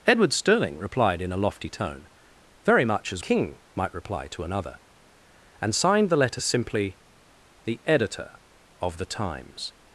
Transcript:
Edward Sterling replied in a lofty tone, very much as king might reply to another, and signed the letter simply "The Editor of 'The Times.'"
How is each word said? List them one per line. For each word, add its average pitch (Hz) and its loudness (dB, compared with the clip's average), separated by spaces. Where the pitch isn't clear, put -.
Edward 220 4
Sterling 156 2
replied 95 2
in 90 -2
a 92 -2
lofty 101 -2
tone, 73 -6
very 208 6
much 107 -2
as 90 -8
king 117 -2
might 95 -4
reply 78 -8
to - -10
another, 92 -6
and 107 -2
signed 202 2
the 165 4
letter 135 2
simply 107 -2
"The - -6
Editor 139 0
of 87 -4
'The 92 -6
Times.'" - -8